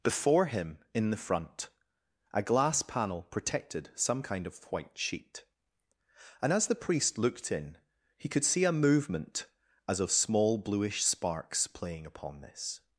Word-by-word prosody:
Before 165 +6 +4
him, 80 - -5 0.2
in 110 -1 +1
the 110 - -1
front, 85 -5 -4 0.6
a - - +1
glass 140 +6 +4
panel 105 - -3
protected 85 - -5
some 125 +3 0
kind 95 -8 -6
of 95 - -12
white - - -7
sheet; - - -5 1.0
and 175 - +2
as 210 +1 +4
the 235 - -1
priest 155 -10 +2
looked 120 +3 -1
in 75 +2 -5 0.4
he - - -8
could 145 0 +3
see 180 +1 +5
a 180 - +5
movement 145 - +2 0.4
as - - -1
of - - 0
small 110 +1 +5
bluish 105 0 -1
sparks - - +1
playing 80 -3 -10
upon 70 -1 -13
this. - - -8
110 Hz, 150 wpm, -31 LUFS, 90-145 Hz, 1.0 s, see